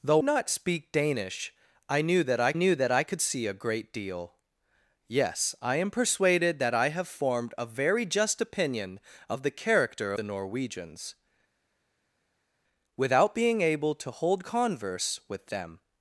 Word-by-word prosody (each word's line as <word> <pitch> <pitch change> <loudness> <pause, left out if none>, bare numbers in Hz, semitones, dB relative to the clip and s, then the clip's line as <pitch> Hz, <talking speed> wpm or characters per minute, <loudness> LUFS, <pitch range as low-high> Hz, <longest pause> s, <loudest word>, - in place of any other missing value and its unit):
Though 155 +1 +5
not 285 -4 +1
speak 170 -3 -2
Danish 145 -11 -1 0.4
I 145 +2 +2
knew 175 +2 +3
that 120 - 0
I 120 - +4
knew 180 +1 +4
that 130 -4 +1
I 125 - +5
could 180 +2 -4
see 125 -5 +1
a 100 - -3
great 110 +2 -5
deal; 95 -5 -8 0.7
yes, - - +1
I 125 +2 0
am 185 +5 0
persuaded 180 -8 +3
that 120 -2 +1
I 115 - +4
have 175 +4 -4
formed 120 -7 -2
a 120 - -4
very 140 - +1
just 215 +4 +1
opinion 115 - -3 0.3
of - - -5
the 145 - 0
character 175 - +1
the 110 - -4
Norwegians, 105 +3 -7 1.8
without 135 - +4
being 230 -1 +3
able 155 -2 +2
to - - -9
hold 185 +4 0
converse 200 - -2
with - - -10
them. 80 -1 -8
150 Hz, 155 wpm, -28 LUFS, 120-185 Hz, 1.8 s, Though